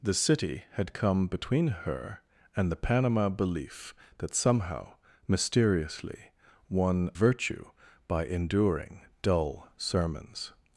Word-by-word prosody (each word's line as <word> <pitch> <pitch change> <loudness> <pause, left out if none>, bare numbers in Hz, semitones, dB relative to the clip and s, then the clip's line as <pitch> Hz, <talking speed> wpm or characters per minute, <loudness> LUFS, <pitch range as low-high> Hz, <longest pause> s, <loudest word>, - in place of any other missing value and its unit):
The 100 -4 +1
city 150 - +2
had - - -4
come 95 -2 +2
between 125 - 0
her 110 - -5 0.3
and 90 -3 +1
the - - -1
Panama 120 -3 +2
belief 95 -5 -4 0.2
that - - -7
somehow, 110 - +1 0.3
mysteriously, 95 -3 +1 0.4
one 90 -1 +1
virtue 115 +7 +1 0.4
by 80 0 -1
enduring 90 -1 0 0.2
dull 80 -6 0
sermons. 80 -3 -3
95 Hz, 105 wpm, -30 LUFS, 85-110 Hz, 0.4 s, city